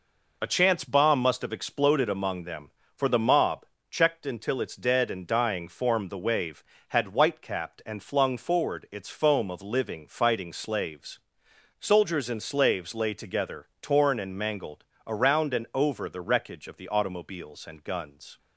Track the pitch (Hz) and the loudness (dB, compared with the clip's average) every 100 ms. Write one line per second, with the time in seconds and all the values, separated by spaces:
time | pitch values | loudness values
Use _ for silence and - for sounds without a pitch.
0 | _ _ _ _ 110 - 185 180 - 143 | _ _ _ _ -4 2 4 2 2 4
1 | 151 139 123 120 113 104 - - 143 151 | 6 6 2 0 -6 -6 -8 2 4 4
2 | 110 98 98 92 87 80 73 _ _ _ | 2 0 -2 -4 -8 -10 -12 _ _ _
3 | 131 117 113 143 123 107 _ _ _ - | 0 2 4 4 4 -2 _ _ _ 2
4 | 165 - 143 117 - 135 104 - 120 127 | 2 2 -8 -6 -4 -2 -4 -2 0 2
5 | 117 92 87 113 117 92 85 - 127 113 | 0 -4 0 0 2 -2 -8 -2 0 0
6 | 95 95 104 110 85 73 _ _ _ 120 | -2 -4 -2 -2 -2 -8 _ _ _ 0
7 | 104 107 160 - - 95 80 - - 107 | 0 2 2 2 -8 -6 -6 -10 -10 -10
8 | - 143 135 123 - 175 131 85 - 101 | -2 2 2 0 -2 0 0 -6 -8 -12
9 | - - 151 139 101 87 98 123 98 82 | -12 0 4 4 0 -6 -2 -2 -2 -8
10 | 76 - 117 113 87 - - 107 87 76 | -12 0 2 2 -4 -8 -4 -2 -2 -8
11 | - - _ _ _ _ _ _ - 214 | -16 -18 _ _ _ _ _ _ 2 4
12 | 185 160 123 113 - 143 131 98 85 113 | 4 -2 -2 -6 -4 2 4 2 -4 -2
13 | 110 98 101 104 92 78 - _ - 143 | -2 -2 -4 -2 -2 -8 -14 _ 0 2
14 | 143 123 95 95 107 107 85 76 _ _ | 4 0 -4 -4 -4 -6 -10 -14 _ _
15 | - 107 127 156 151 123 117 131 147 104 | -8 2 4 4 0 -2 -2 0 0 0
16 | 90 90 87 120 - 82 - 82 90 104 | -6 -8 0 -2 -2 -14 -14 -14 -2 0
17 | 98 90 82 92 76 73 - 78 - 90 | 0 -4 -8 -12 -12 -14 -16 -12 -6 -6
18 | 76 71 - - _ | -6 -14 -20 -20 _